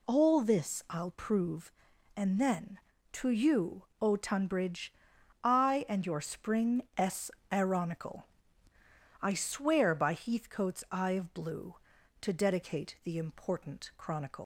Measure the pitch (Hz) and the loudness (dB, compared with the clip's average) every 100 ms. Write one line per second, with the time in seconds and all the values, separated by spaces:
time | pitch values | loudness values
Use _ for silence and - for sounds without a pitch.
0 | - 262 311 320 220 202 - - - 170 | 2 6 6 6 4 2 2 -10 -6 -6
1 | 175 - - 208 175 160 - _ _ _ | -6 -8 0 0 0 -4 -10 _ _ _
2 | _ - 196 196 269 175 - 196 _ _ | _ -4 0 2 2 0 -6 -18 _ _
3 | _ - 254 220 285 269 170 185 - _ | _ -4 0 4 4 4 0 -6 -18 _
4 | 214 202 - 196 190 185 185 175 - _ | 0 0 0 0 0 0 -2 -6 -12 _
5 | _ _ _ _ 240 254 269 277 - 202 | _ _ _ _ 2 4 4 2 0 -2
6 | 180 147 - - - 220 233 240 - - | 0 -4 -4 -8 -2 0 2 0 -2 -2
7 | 185 - - - _ 196 190 185 170 170 | -2 -2 -12 -16 _ 0 2 0 -2 -6
8 | - - - _ _ _ _ _ _ - | -10 -12 -18 _ _ _ _ _ _ -20
9 | - - 196 190 - - 285 320 202 151 | -20 -4 -2 -2 -4 -2 2 4 4 4
10 | 147 170 - 233 - - 190 - - 185 | 0 0 -2 -4 -4 -4 -4 -4 -8 -4
11 | 185 190 170 185 160 156 180 - _ _ | -2 -2 -4 -8 -8 -8 -10 -16 _ _
12 | _ _ - 170 202 185 - 156 151 - | _ _ -6 2 2 2 -2 -6 -6 -10
13 | - 165 160 - - 180 - 139 - - | -6 -6 -6 -6 -4 -4 -6 -12 -16 -12
14 | - 156 139 - | -6 -6 -6 -10